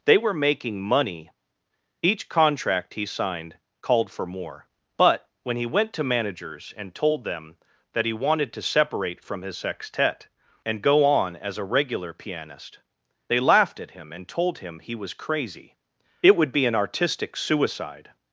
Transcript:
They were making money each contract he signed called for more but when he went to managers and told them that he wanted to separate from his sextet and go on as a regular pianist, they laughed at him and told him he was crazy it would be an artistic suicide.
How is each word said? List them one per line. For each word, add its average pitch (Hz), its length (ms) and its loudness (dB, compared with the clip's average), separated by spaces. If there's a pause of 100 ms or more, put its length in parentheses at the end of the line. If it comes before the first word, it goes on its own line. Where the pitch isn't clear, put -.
They 156 120 8
were 220 160 0
making 139 480 -2
money 98 480 0 (720)
each 208 260 -2
contract 143 680 0
he 104 100 -4
signed 87 500 -6 (260)
called 113 280 2
for - 160 -6
more 87 400 -10 (320)
but 160 300 4 (160)
when 120 140 -2
he 120 80 -2
went 202 280 0
to 156 100 -4
managers 101 720 -4
and 101 200 -12
told 151 280 0
them 82 320 -8 (380)
that 117 120 0
he 113 80 -2
wanted 139 400 0
to 107 80 -8
separate 101 640 0
from 95 200 -8
his 95 140 -8
sextet - 760 -4 (360)
and 110 180 -4
go 143 220 6
on 104 320 2
as 98 200 -8
a 104 80 -4
regular 107 480 -2
pianist, 78 680 -12 (500)
they 123 120 2
laughed 185 400 4
at 85 120 -10
him 80 200 -14
and 90 140 -12
told 175 320 -2
him 85 200 -10
he 117 160 -10
was 101 180 -8
crazy 139 640 -8 (480)
it 180 140 10
would 147 160 4
be 139 140 2
an 113 80 2
artistic - 600 0
suicide. 82 760 -2 (220)